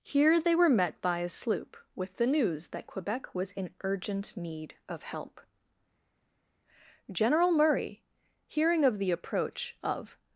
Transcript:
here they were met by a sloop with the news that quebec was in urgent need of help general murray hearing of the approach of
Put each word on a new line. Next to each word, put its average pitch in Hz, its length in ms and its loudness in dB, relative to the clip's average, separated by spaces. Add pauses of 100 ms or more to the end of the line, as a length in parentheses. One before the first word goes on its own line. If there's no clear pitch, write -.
here 311 380 4
they 339 140 2
were 339 140 6
met 202 300 2
by 175 200 0
a 175 100 -4
sloop - 480 -4 (180)
with - 220 -6
the 233 100 0
news 214 420 0
that - 180 -10
quebec 208 480 -8
was 185 160 -4
in 185 300 -6
urgent 196 540 -4
need 160 400 -8 (140)
of 170 140 -8
help - 380 -10 (1700)
general 302 400 4
murray 294 520 2 (440)
hearing 320 380 2
of 214 140 2
the 190 120 0
approach - 720 -4
of - 340 -4 (180)